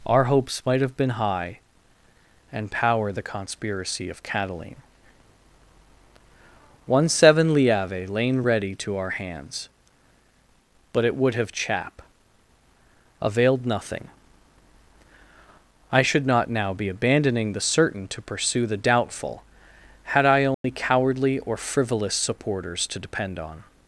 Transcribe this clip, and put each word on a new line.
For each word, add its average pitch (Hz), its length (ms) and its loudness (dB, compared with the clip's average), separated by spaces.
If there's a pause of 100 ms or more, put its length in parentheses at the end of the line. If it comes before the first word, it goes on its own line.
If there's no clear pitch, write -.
Our 123 200 4
hopes 131 400 0
might 131 160 0
have 131 160 -2
been 131 140 0
high, 98 480 -4 (920)
and 110 200 -6
power 113 400 0
THE 98 100 -8
CONSPIRACY 98 880 -8
OF - 140 -14
CATILINE. 92 540 -6 (2000)
One 143 200 4
seven 160 460 6
liave 98 560 2
lain 123 320 0
ready 110 380 0
to 101 200 -6
our 92 140 -4
hands, 85 580 -10 (1200)
but 117 120 2
it 120 120 0
would 131 180 2
have 117 180 -2
chap. - 480 -4 (1200)
availed 123 460 2
nothing. 101 400 -6 (1800)
I 131 120 4
should 135 240 2
not 123 220 2
now 107 240 -2
be 101 160 -4
abandoning 120 640 2
the 98 80 -6
certain 101 480 0
to - 120 -10
pursue - 460 -4
the 107 100 -4
doubtful 117 680 0 (640)
had 139 200 2
I 139 200 6
only 135 260 0
cowardly 131 680 2
or 113 160 -4
frivolous 113 580 -2
supporters 92 720 -4
to - 140 -10
depend 90 400 -8
on. 80 240 -12 (220)